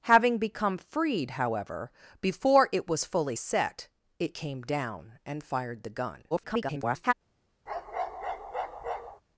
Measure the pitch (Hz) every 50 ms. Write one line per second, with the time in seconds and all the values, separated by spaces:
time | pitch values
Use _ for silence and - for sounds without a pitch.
0 | - - 233 226 226 247 240 214 220 214 - - 214 202 190 175 - _ - 302
1 | 330 311 254 180 135 127 123 139 127 120 113 104 101 - 82 82 113 120 _ -
2 | - - - - - 190 180 - - 269 269 269 254 - - 185 - - 160 147
3 | - - - 175 151 139 117 - - - - 196 135 87 - - - - _ _
4 | _ _ _ _ 175 151 - - 156 147 139 131 120 123 143 147 131 117 104 85
5 | 76 110 113 - _ 139 147 151 - - 139 127 127 120 120 107 104 110 104 -
6 | 127 113 73 - - _ 151 175 _ - 214 233 214 139 147 139 135 123 123 -
7 | - 247 247 _ _ _ _ _ _ _ _ _ _ - - - - - - -
8 | - - - - - - - - - - - 494 - - - - - 480 - -
9 | 480 - - - _ _ _